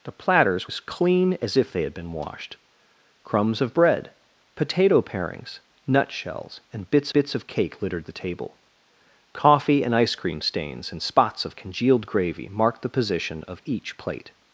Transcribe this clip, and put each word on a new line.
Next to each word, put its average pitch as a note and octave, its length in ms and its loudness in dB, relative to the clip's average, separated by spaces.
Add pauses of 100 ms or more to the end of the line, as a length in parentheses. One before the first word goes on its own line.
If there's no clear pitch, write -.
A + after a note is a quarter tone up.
The - 80 -10
platters A#2 580 2
as - 140 -12
clean F3+ 600 2
as G#2+ 160 0
if B2+ 160 2
they F2 100 -2
had D2 100 -4
been E2+ 200 -10
washed; - 420 -10 (720)
crumbs A2 360 0
of B2 120 0
bread, E3 380 4 (440)
potato F3 460 4
parings, - 580 -8 (280)
nutshells, - 760 -2 (100)
and G2+ 180 -10
bits C#3+ 240 2
bits C#3+ 240 2
of A2+ 120 -6
cake - 340 -4
littered F2 240 -4
the - 160 -14
table; - 380 -8 (720)
coffee C#3+ 500 4
and A#2 120 0
ice A2+ 200 2
cream D#2 280 -6
stains C#2+ 500 -6
and E2 80 -10
spots - 460 0
of - 100 -12
congealed A#2+ 480 0
gravy F2 440 -2
marked A2 340 -2
the B2 100 -6
position F2 560 -4
of F2 160 -14
each - 320 -8
plate. - 360 -10 (200)